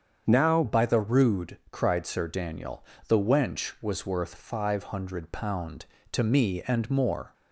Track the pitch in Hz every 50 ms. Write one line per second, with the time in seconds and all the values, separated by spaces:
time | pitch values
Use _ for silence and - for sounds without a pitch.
0 | _ _ _ _ _ - 110 131 151 160 165 165 156 110 - 113 120 113 123 113
1 | 104 107 120 135 135 120 104 92 87 - 98 _ _ - - - - 104 90 87
2 | 82 - - 95 85 82 - 95 87 82 80 87 - - 60 - - - - -
3 | - - 117 107 101 107 131 151 131 92 85 - - - - _ - 107 98 -
4 | - 98 92 90 87 - - - - - - 110 104 104 104 101 - - - 98
5 | 95 90 92 87 82 - - - 113 104 101 90 85 80 76 - - - _ _
6 | _ - - - 117 107 123 143 123 101 90 90 - - 123 117 110 - 131 135
7 | 131 104 82 67 65 - _ _ _ _